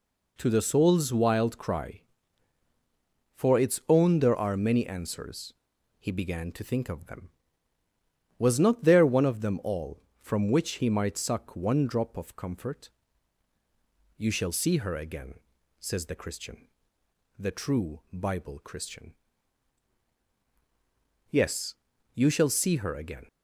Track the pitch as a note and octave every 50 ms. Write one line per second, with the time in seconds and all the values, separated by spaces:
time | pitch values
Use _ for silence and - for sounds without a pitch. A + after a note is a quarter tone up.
0 | _ _ _ _ _ _ _ - - C3 A2 A2 G2+ - - C#3 D#3 F3 F3+ F3
1 | D3+ A#2+ B2 A2 A#2 A#2 A2+ A2 A2+ A#2 - - - - F#2+ D#2+ C2 - - -
2 | _ _ _ _ _ _ _ _ _ _ _ _ _ _ _ _ _ _ _ _
3 | _ _ _ _ _ _ _ - - C3 C3 A#2 C3 B2 - - _ - D#3+ E3
4 | E3+ F3 F3 D#3 C#3 A#2+ A#2 - G#2 G2+ G2 G2 G2+ A2 A#2+ A#2+ - - F#2+ F2+
5 | E2+ - - - - - - - - - _ _ _ _ _ _ _ _ _ _
6 | _ G#2+ F#2+ F#2 F#2+ F2 F2 E2 E2 F2 - - - - B2 B2+ B2+ - F2+ D2
7 | - - - - F#2+ - _ _ _ _ _ _ _ _ _ _ _ _ _ _
8 | _ _ _ _ _ _ _ _ A2+ B2 A#2+ C3 E3+ A3+ A#3+ A#3 - D#3 F3 F3+
9 | E3 C#3 A#2+ C3 C#3 C#3 A#2+ G#2+ A2 G#2+ G2 - - - G2+ F2 D2+ C2+ - _
10 | _ _ _ _ _ - A2+ G#2 G2+ G2+ A#2+ E3 E3+ - - - C3 A#2 G#2+ G#2
11 | G2+ G#2 G2+ - - - A#2+ A2+ - - - F#2 E2+ G#2 B2+ D3+ C#3+ A#2+ - A#2
12 | A2+ - - F#2+ E2+ - - - - F#2 F2+ - - A#2+ C#3+ _ - - _ _
13 | _ _ _ _ _ _ _ _ _ _ _ _ _ _ _ _ _ _ _ _
14 | _ _ _ - G#2 A2 G#2+ - G2+ F2 - - - E3 F3+ D3 G2+ G2 E2+ D2+
15 | D#2+ E2 E2 D2 C2 B1 - - _ _ _ _ _ _ _ _ - - - F#2
16 | D#2+ - F2 - - E2 - - - - - - _ _ _ _ _ _ _ _
17 | _ _ _ _ _ _ _ - G2 G2 - - - C#3+ C#3 B2 F#2+ D#2 D2+ D2
18 | _ _ - F2+ F#2+ G2 F#2+ F2+ - - C#2+ D2 _ - - - - - - -
19 | - - - _ _ _ _ _ _ _ _ _ _ _ _ _ _ _ _ _
20 | _ _ _ _ _ _ _ _ _ _ _ _ _ _ _ _ _ _ _ _
21 | _ _ _ _ _ _ - C#3+ G#2+ - - - - - - _ _ _ _ _
22 | _ _ _ A#2 B2+ D3+ D3 - D#3+ C#3 - - - - F3 C3+ G2+ F2 C#2+ C#2+
23 | D#2 E2 D2+ B1+ A1 _ _ _